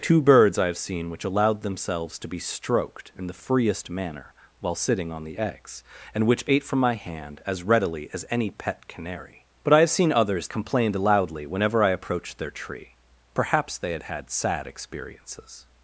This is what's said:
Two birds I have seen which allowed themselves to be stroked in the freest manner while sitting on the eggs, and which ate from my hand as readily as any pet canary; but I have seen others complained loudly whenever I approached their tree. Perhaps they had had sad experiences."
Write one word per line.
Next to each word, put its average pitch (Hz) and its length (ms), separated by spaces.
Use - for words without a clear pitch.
Two 160 180
birds 127 380
I 98 80
have 87 140
seen 85 320
which 82 120
allowed 104 380
themselves 90 580
to - 80
be 87 120
stroked - 760
in 92 120
the 87 80
freest 120 520
manner 87 460
while 90 140
sitting 92 380
on 78 120
the 80 140
eggs, - 460
and 110 120
which 113 220
ate 143 160
from 135 160
my 123 160
hand 78 500
as 95 160
readily 90 500
as 90 200
any 120 180
pet - 380
canary; - 580
but 147 100
I 151 80
have 165 100
seen 175 200
others 101 380
complained 113 460
loudly 95 500
whenever 104 380
I 95 80
approached - 480
their 80 120
tree. - 460
Perhaps - 420
they 90 140
had 80 120
had 73 280
sad 82 340
experiences." - 1040